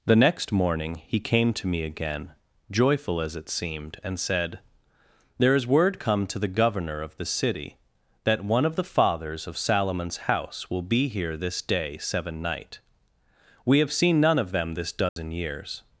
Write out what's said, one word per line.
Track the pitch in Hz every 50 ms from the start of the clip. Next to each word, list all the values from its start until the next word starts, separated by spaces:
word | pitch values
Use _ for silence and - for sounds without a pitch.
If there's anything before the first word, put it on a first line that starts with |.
| _
The | - 110
next | 110 123 156 175 - - -
morning | 107 98 90 87 82 80 78 80 82
he | 82 - _ - 107
came | - - 117 117 117 117 107
to | - -
me | 92 87 85 80
again, | 78 76 - 82 78 76 73 76 78 - _ _ _ _ _ _ _
joyful | 98 107 123 135 147 139 - - 87 85
as | 80 78 80
it | 82 78 -
seemed, | - - 87 85 78 76 76 78 - - -
and | 95 92 87
said; | - - 95 90 87 85 87 - _ _ _ _ _ _ _ _ _ _ _ _ _ _ _
"There | - 123 127 135
is | 139 120
word | 120 131 151 175 196 185 -
come | - 117 107 101 101
to | - - 104
the | 101
Governor | 95 90 107 113 117 101 101 85 80 76 76 78
of | 76 _
the | - 87
city, | - - - - 123 98 82 73 - - _ _ _ _ _ _ _ _ _ _
that | 110 110 - 98
one | 101 110 123 143
of | 160 160
the | 185 180 -
Fathers | - - 117 101 85 78 80 78 80 80 -
of | 87 82 -
Salomon's | - - 107 101 98 95 92 90 87 85 - - -
House | - 117 85 76 - - - - _
will | 92 92
be | 87 92 117 120 139
here | 135 101 101 87 82 80
this | 78 80 90 - -
day | - - 101 90 80 73 73 78
seven | - - - 90 82 87 80 80
night: | 82 85 78 64 - _ - - _ _ _ _ _ _ _ _ _ _ _ _ _ _ _ _ _
we | 120 135
have | 143 151 127 -
seen | - 180 175 170 156
none | 151 165 160 143
of | 107 90
them | 92 90 82 82 80
this | 85 85 -
dozen | - - 98 90 _ - 80 80
years. | 82 85 85 76 73 73 - - - - _ _ _ _